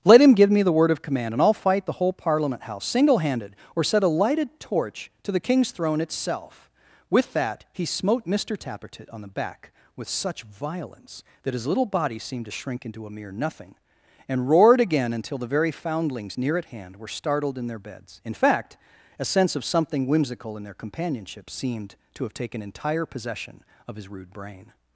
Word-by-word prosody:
Let 220 Hz, +8 st, +12 dB
him 285 Hz, -2 st, +11 dB
give 200 Hz, -2 st, +8 dB
me 205 Hz, 0 st, +5 dB
the 185 Hz, -, +4 dB
word 160 Hz, 0 st, +5 dB
of 160 Hz, -3 st, 0 dB
command, 120 Hz, -6 st, -3 dB
and -, -, 0 dB
I'll 215 Hz, -, +7 dB
fight 195 Hz, -1 st, +1 dB
the 160 Hz, -, -3 dB
whole 185 Hz, 0 st, 0 dB
Parliament 155 Hz, -8 st, -1 dB
House 105 Hz, -3 st, -8 dB
single 270 Hz, 0 st, +5 dB
handed, 120 Hz, -, -3 dB, 0.2 s
or 165 Hz, -, +1 dB
set 210 Hz, +7 st, +3 dB
a 190 Hz, -, +5 dB
lighted 250 Hz, -, +1 dB
torch -, -, -4 dB
to 200 Hz, -, -5 dB
the 185 Hz, -, +1 dB
King's 255 Hz, +3 st, +2 dB
Throne 160 Hz, -2 st, -1 dB
itself!' 160 Hz, -, -6 dB, 0.4 s
With -, -, +3 dB
that, -, -, -2 dB
he 180 Hz, -, -4 dB
smote 220 Hz, +8 st, 0 dB
Mister 205 Hz, +3 st, -2 dB
Tappertit 190 Hz, -, -13 dB
on 110 Hz, -, -11 dB
the 100 Hz, -, -13 dB
back, 100 Hz, -, -8 dB, 0.2 s
with -, -, -10 dB
such -, -, -3 dB
violence 145 Hz, -, -10 dB, 0.2 s
that 135 Hz, -, -3 dB
his 125 Hz, 0 st, -5 dB
little 260 Hz, -, +2 dB
body 160 Hz, -, -2 dB
seemed 120 Hz, +1 st, -8 dB
to 105 Hz, -, -13 dB
shrink 130 Hz, +3 st, -7 dB
into 110 Hz, -2 st, -11 dB
a 105 Hz, -, -13 dB
mere 105 Hz, -2 st, -12 dB
nothing; 155 Hz, +11 st, -7 dB, 0.5 s
and 130 Hz, -1 st, -2 dB
roared 220 Hz, +10 st, +9 dB
again 145 Hz, -, +1 dB
until 115 Hz, +5 st, -6 dB
the 125 Hz, -, -6 dB
very 150 Hz, +6 st, +1 dB
foundlings 150 Hz, -, -4 dB
near 140 Hz, +7 st, -1 dB
at 170 Hz, -7 st, -7 dB
hand 95 Hz, -4 st, -14 dB
were 110 Hz, +2 st, -15 dB
startled 145 Hz, +1 st, -3 dB
in 120 Hz, -, -5 dB
their 115 Hz, -1 st, -7 dB
beds. 105 Hz, 0 st, -18 dB
In -, -, -6 dB
fact, -, -, +2 dB, 0.4 s
a -, -, -3 dB
sense 190 Hz, -4 st, +2 dB
of 145 Hz, -, -4 dB
something 150 Hz, -3 st, 0 dB
whimsical 125 Hz, -7 st, -1 dB
in 105 Hz, -, -11 dB
their 100 Hz, -1 st, -13 dB
companionship 115 Hz, -, -8 dB
seemed 110 Hz, -6 st, -6 dB, 0.2 s
to -, -, -6 dB
have -, -, -7 dB
taken 120 Hz, -2 st, -7 dB
entire 150 Hz, +11 st, -4 dB
possession 130 Hz, -6 st, -9 dB, 0.2 s
of -, -, -11 dB
his 105 Hz, -3 st, -12 dB
rude 95 Hz, -2 st, -15 dB
brain. 100 Hz, -2 st, -15 dB
145 Hz, 205 wpm, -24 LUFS, 115-180 Hz, 0.5 s, Let